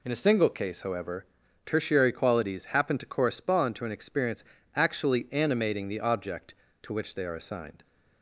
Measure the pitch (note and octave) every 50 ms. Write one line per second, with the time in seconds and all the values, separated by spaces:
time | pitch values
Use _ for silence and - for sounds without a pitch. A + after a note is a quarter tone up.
0 | _ B2 B2 - - G3 A3 G#3 E3+ B2+ - - G#2+ F#2+ E2+ - - G2 F#2 F2+
1 | E2+ F2 F2 F#2 - _ _ _ _ _ _ _ _ - - D#3+ - - D3+ C#3+
2 | C3 B2 A#2 - C3+ B2+ A#2+ A#2 G#2+ G2 F#2+ F#2 - - - C#3 D3 - D3 C3
3 | - - - - C3 A#2 - - _ - F#3 F3+ C#3+ B2 G#2+ - B2 A2+ G#2 -
4 | - - _ C#3+ B2+ A#2 G#2+ - - - - _ _ _ _ D3+ D#3 D#3+ - -
5 | - C#3+ B2+ A#2+ B2 - - C#3+ D#3 D#3 B2+ A#2 A2+ G#2+ G#2 G2+ G2 G2 G#2 G#2+
6 | - A#2 A#2 G#2 F#2+ G2 F2 D#2+ _ - - _ _ _ _ _ - - G#2+ G#2+
7 | G#2 - - G2 F#2 F2 E2+ D#2+ - - G#2 F2+ D#2+ D2 D2+ - - _ _ _
8 | _ _ _ _